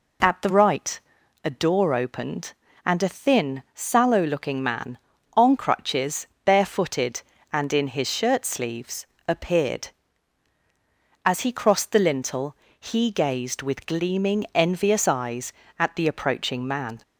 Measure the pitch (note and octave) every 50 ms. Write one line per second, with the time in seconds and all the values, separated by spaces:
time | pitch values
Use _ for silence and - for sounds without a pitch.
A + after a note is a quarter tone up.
0 | _ _ _ _ F3+ F#3 F3+ _ - G3 F3+ G3+ G#3 G3+ D3+ - _ - - -
1 | _ _ _ _ _ _ _ _ - D3+ C3 _ - D#3+ F3+ G3 G3 E3 C3 A#2+
2 | B2+ B2+ - - B2 C3+ D#3+ F3 - - - _ _ _ _ _ _ F3+ F3 F3
3 | G3 F3+ - - - C#4+ C#4 A3+ D3+ C3+ C3+ C3+ - _ _ - - - - A#3
4 | B3 B3+ A#3+ G3+ E3+ D3+ D3 C#3 - D3 C#3 C3 C3+ B2+ A#2 A#2 - A#2+ B2 -
5 | _ _ _ _ _ _ _ A3 A#3 B3+ C#4 - - - - - - - - C3+
6 | C3 D3 - - - _ _ _ _ - G3 G3 G3 - - - F3+ - - D3+
7 | B2 B2 A#2 - _ _ _ _ _ _ - D3+ C#3+ C#3 D3 D3 C#3+ C3+ B2+ C#3
8 | C3 - - - A3 A3 - - - - - - B2+ A#2 A#2 A#2 B2+ - - -
9 | - _ _ _ _ - E3 - - - F3+ E3+ C#3+ A#2+ - - - - _ _
10 | _ _ _ _ _ _ _ _ _ _ _ _ _ _ _ _ _ _ _ _
11 | _ _ _ _ _ F#3+ F3+ - - B3+ A#3+ - - A3 G3 - - _ - G#3+
12 | F#3+ E3 C#3+ C3 B2+ - - B2+ C3+ D3 - _ _ _ _ _ - - - A3+
13 | A#3 A#3 G3+ - D#3 C#3+ C3 B2+ B2 B2+ - - C3+ C3+ C3+ - - - D#3+ E3
14 | E3+ F3+ F#3 F#3+ G3 G3 G3+ G#3+ G3+ - _ E3+ E3 F3 F#3 E3+ - G3+ G#3 G#3+
15 | - F#3 C#3+ B2+ B2 A#2+ A#2+ B2 B2 - _ _ _ - _ - E3+ - - -
16 | E3 D#3 - - - C#3 B2 - - - C3+ B2 B2+ C3 C#3 C#3+ C3 A2+ A2+ A2
17 | _ _ _